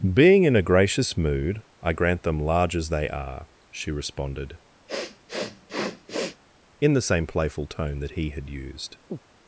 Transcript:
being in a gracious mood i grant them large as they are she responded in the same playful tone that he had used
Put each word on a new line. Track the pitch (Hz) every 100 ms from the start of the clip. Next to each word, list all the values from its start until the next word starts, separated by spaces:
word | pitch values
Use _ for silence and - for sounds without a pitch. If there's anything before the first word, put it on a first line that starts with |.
being | 95 92 170 196
in | 170
a | 117
gracious | 85 92 98 - - -
mood | 78 69 73 107 - _
i | 85
grant | 80 87 87
them | 85 78
large | 76 85 87
as | 87 80
they | 78 76
are | 71 67 65 - _ _
she | - -
responded | 73 - - 69 67 67 - _ _ - - - - _ - - - _ - - - - - - - _ _ _ _
in | 147
the | 139
same | - 87 78
playful | - 78 - 73
tone | - 76 71
that | 71
he | - 78
had | 69 69
used | 69 65 67 - - _ 180 _ _